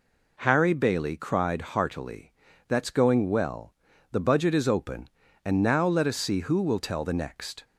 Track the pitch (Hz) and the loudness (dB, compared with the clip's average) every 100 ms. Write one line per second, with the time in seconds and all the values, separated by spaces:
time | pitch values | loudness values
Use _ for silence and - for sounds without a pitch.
0 | _ _ _ _ 127 135 170 156 123 90 | _ _ _ _ 2 4 4 2 2 2
1 | 76 80 - 98 90 85 80 107 87 73 | -2 -6 -2 0 0 -2 -4 -2 -2 -4
2 | 62 53 - _ _ _ _ 123 - - | -12 -14 -18 _ _ _ _ -4 -2 2
3 | 123 123 95 107 80 58 57 _ _ _ | 4 4 2 0 -2 -6 -16 _ _ _
4 | _ 101 90 147 170 156 127 101 - 60 | _ -2 2 2 2 0 2 0 -2 -12
5 | 64 _ _ _ 98 98 107 147 180 170 | -14 _ _ _ 0 2 4 2 2 0
6 | 147 - - 95 87 175 180 104 - 82 | 0 -2 -4 -4 0 -2 0 -2 -4 -4
7 | 78 87 76 - - - _ | -2 -2 -4 -10 -16 -16 _